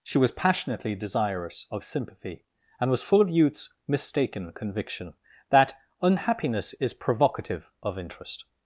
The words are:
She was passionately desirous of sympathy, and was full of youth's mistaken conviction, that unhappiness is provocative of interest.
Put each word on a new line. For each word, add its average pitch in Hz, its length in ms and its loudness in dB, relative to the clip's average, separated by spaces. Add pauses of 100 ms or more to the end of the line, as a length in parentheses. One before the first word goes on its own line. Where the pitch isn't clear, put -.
She - 140 -2
was 131 140 6
passionately 123 640 -2
desirous 98 760 -4
of 104 120 -8
sympathy, 101 600 -8 (360)
and 123 100 0
was 123 140 0
full 202 180 6
of 196 80 4
youth's 160 440 2 (140)
mistaken 123 680 -2
conviction, 98 600 -8 (380)
that 135 240 6 (260)
unhappiness 175 800 0
is 131 120 -2
provocative 113 800 -2 (120)
of 95 160 -4
interest. - 460 -12 (200)